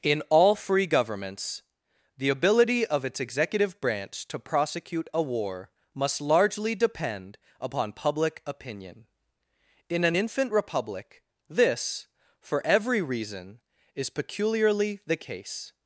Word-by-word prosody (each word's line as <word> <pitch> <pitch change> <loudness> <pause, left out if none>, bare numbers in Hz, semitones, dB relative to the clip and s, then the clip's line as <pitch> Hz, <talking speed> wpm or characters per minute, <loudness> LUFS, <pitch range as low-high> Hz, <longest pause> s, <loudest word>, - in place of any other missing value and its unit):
In 145 +1 +3
all 180 +7 +8
free 195 -1 +1
governments, 100 - -1 0.6
the 135 +1 0
ability 225 - +4
of 145 -3 -1
its 130 +1 -5
executive 175 - 0
branch 100 - -3
to - - -7
prosecute 160 +3 -2
a 165 - +2
war 105 - -5 0.2
must 140 0 -1
largely 205 +9 +3
depend 115 - -2 0.2
upon 105 - -4
public 155 +5 -1
opinion; 110 -6 -11 0.8
in 170 0 -1
an 170 0 +4
infant 230 +4 0
republic, 475 - -3 0.3
this, - - +1 0.3
for - - -3
every 220 +1 +3
reason, 105 - -7 0.4
is 135 - -4
peculiarly 210 +4 0
the 165 0 +1
case. - - -10
155 Hz, 120 wpm, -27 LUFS, 125-205 Hz, 0.8 s, all